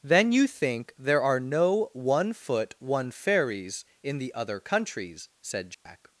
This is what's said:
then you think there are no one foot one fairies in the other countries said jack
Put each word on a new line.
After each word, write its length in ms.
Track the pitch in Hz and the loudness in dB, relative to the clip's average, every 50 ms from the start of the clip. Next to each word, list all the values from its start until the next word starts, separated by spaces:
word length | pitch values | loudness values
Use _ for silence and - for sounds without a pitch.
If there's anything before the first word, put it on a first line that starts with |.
| - | 2
then 280 | 139 165 185 220 233 | 4 4 4 6 6
you 160 | 240 262 277 | 4 4 4
think 460 | 262 - - 151 131 120 117 120 - _ | 2 2 -2 -2 -2 -2 -4 -6 -12 _
there 240 | - 131 135 147 143 | -4 0 2 2 4
are 180 | 123 135 135 127 | 4 2 2 0
no 520 | 127 131 147 156 175 185 196 214 214 - _ | 0 -2 2 2 4 4 4 0 -2 -4 _
one 400 | 127 127 131 135 151 185 214 226 | -4 0 2 2 2 2 -2 -4
foot 400 | - - - 127 110 110 - - _ | -8 -4 -2 0 0 0 -4 -8 _
one 320 | 131 131 139 135 127 127 | -4 -2 -2 0 -2 -4
fairies 760 | - - - 196 202 190 147 120 104 98 92 95 98 - - _ _ _ | -8 -4 0 2 2 4 2 0 -2 -6 -6 -8 -10 -12 -12 _ _ _
in 160 | - 139 143 | -8 -6 -6
the 160 | 143 127 127 - | -6 -6 -8 -6
other 260 | 117 117 104 104 95 | -8 -6 -6 -6 -8
countries 720 | _ - 196 220 226 - - - 95 87 82 76 - _ _ _ | _ -2 -2 0 0 -2 -6 -8 -8 -8 -10 -16 -18 _ _ _
said 280 | - - - 101 92 90 | -12 -6 -6 -6 -6 -8
jack 400 | 87 _ _ - - _ _ - _ _ | -14 _ _ -20 -20 _ _ -20 _ _